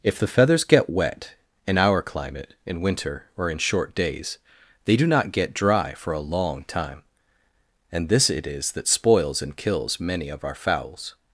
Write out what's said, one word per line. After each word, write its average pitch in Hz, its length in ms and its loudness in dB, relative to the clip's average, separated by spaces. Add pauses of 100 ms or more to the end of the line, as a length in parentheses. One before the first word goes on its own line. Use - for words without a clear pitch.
If 104 140 0
the 104 100 0
feathers 156 360 4
get - 260 6
wet, - 460 -2 (320)
in 95 80 2
our 95 260 4
climate, 69 520 -8 (120)
in 87 140 -6
winter, 87 460 -2 (100)
or 87 140 -2
in 78 80 -4
short - 360 -2
days, 78 440 -4 (480)
they 107 100 6
do 143 100 4
not 147 260 2
get 92 200 -2
dry 101 420 2
for - 200 -6
a 76 80 -4
long 85 420 -4
time; 73 380 -6 (880)
and 85 160 -4
this 117 220 4
it - 180 -4
is 69 240 -6
that - 160 -6
spoils 87 540 4
and 73 160 -8
kills 82 420 -2
many 85 300 -4
of 71 120 -10
our 71 140 -6
fowls. - 600 -4 (180)